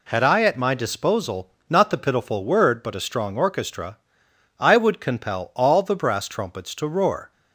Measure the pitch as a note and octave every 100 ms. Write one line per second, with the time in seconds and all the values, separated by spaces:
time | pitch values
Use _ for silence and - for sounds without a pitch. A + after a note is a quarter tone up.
0 | - A2+ C3 G3 G#3+ B2+ B2+ C3 A2+ -
1 | D#3 A3 E3 F#2+ - _ _ E3+ G3+ D#3+
2 | - B2 - G#2+ G2 G3 E3+ A#2+ A2+ G2
3 | - B2+ G2+ G2+ F#3+ E3 - - F2 G#2+
4 | _ _ _ _ _ _ C3+ A3+ A3 -
5 | - A#2+ - F#2+ F2 - B2+ F3 F#3+ G3
6 | C3+ G2+ - - F#2+ F#2+ F#2 - D3+ F3
7 | F#3 F2 - _ _